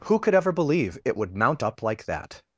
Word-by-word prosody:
Who 215 - +4
could 215 -1 +1
ever 190 0 +5
believe 170 -1 0
it - - 0
would 100 -3 -5
mount 145 +9 +2
up 110 +2 -4
like 110 -1 -3
that? - - -8
150 Hz, 235 wpm, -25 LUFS, -, -, ever